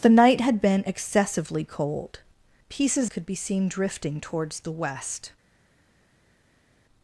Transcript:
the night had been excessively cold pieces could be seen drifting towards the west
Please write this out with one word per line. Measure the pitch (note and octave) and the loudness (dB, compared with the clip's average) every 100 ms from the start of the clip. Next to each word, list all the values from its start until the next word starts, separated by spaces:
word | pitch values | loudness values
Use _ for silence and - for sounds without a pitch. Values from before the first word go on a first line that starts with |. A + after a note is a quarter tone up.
the | A#3 | 8
night | A3+ A#3+ C4 | 10 8 6
had | B3 G#3+ | 2 2
been | G3 F#3+ G3 | 2 2 -2
excessively | - - G#3 G3 - D#3 D#3+ D#3 | -8 0 0 0 -4 -4 -8 -8
cold | - D3 D3 - - _ _ _ _ _ | -6 -4 -4 -10 -18 _ _ _ _ _
pieces | - C#4 D4 | -4 -2 0
could | A#3 - | -4 -6
be | E3 | -8
seen | F#3+ - F#3+ F#3+ | -10 -4 -2 -2
drifting | F#3+ F#3+ - D3+ D3+ | -2 -4 -4 -8 -8
towards | - E3 D#3 - | -6 -6 -6 -8
the | E3 | -10
west | D#3+ D#3 B2+ - - - _ _ _ _ _ _ _ _ _ _ _ _ _ _ _ _ _ | -8 -8 -8 -12 -12 -14 _ _ _ _ _ _ _ _ _ _ _ _ _ _ _ _ _